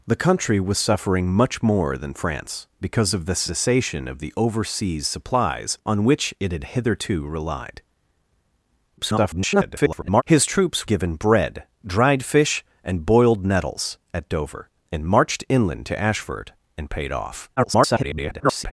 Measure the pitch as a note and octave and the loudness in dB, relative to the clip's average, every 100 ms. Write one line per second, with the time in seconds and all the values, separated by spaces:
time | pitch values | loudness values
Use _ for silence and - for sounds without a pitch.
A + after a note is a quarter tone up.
0 | - A2+ - C3+ - G2+ F#2 G2+ - G#2 | -2 0 2 2 2 0 2 0 0 0
1 | - F#2 F2+ G2 B2+ - A2+ G#2 D2 C2+ | 2 2 2 2 2 2 2 2 0 -2
2 | C#2+ - F2 D2 - - - _ F#2 - | -8 -6 -4 -6 -8 -14 -14 _ -4 0
3 | G2+ G#2 D#2+ E2+ - E2 - B2+ - D2+ | 0 0 -2 -4 -4 -2 2 2 0 -6
4 | C2 C2 D2+ - A2+ A2 G#2 - G2+ D#2 | -8 -10 -8 -2 -2 -2 -4 -4 -4 -2
5 | C#2+ F2 - B2+ G2 A#1+ G#1 - - G#2 | -4 -6 -2 0 0 -2 -8 -6 -2 2
6 | A2 D3+ - - G2 E2+ C#2 B2+ A#2 G2+ | 4 2 0 -4 -4 -4 -4 -2 -2 -2
7 | - F2 D2 D#2+ D#2+ C#2 A#1 - _ _ | -2 -4 -2 -6 -4 -6 -10 -16 _ _
8 | _ _ _ _ _ _ _ _ _ _ | _ _ _ _ _ _ _ _ _ _
9 | - A2 G#2 E2+ F#2+ G3 - - C#3 D#2+ | -2 2 0 0 2 2 0 0 -2 -2
10 | F2 G#2+ - D#3 - - F#3 - - G2+ | 2 2 4 2 4 0 0 -2 -2 0
11 | F2 D#2+ G#2+ A2 D2 - - _ G#2 F#2 | 0 0 4 4 2 -6 -18 _ -4 2
12 | C3 C#3 - D3 D3+ - _ _ - F#2 | 4 2 2 2 4 -2 _ _ -4 -4
13 | D#2 A#2 A#2+ A2 F#2+ F#2+ D2+ - - - | 4 6 6 4 2 0 0 -6 -8 -10
14 | _ F2 - E2+ D2 - - _ _ D#2+ | _ -8 -4 -4 -4 -8 -16 _ _ -6
15 | D#2+ G#2+ D3+ - - C3 G2 B1 - - | 4 4 4 -2 0 2 2 -2 -6 -2
16 | G#2+ G#2+ - A1 - _ _ - D2 - | 0 -2 -6 -10 -12 _ _ -12 -8 -6
17 | C#2+ C2 G1+ - - - B2 A2 - A#2 | -4 -6 -8 -12 -8 -2 2 4 4 2
18 | - D2+ C#2+ - C#3 - - | -2 -4 -6 -2 -2 -2 -8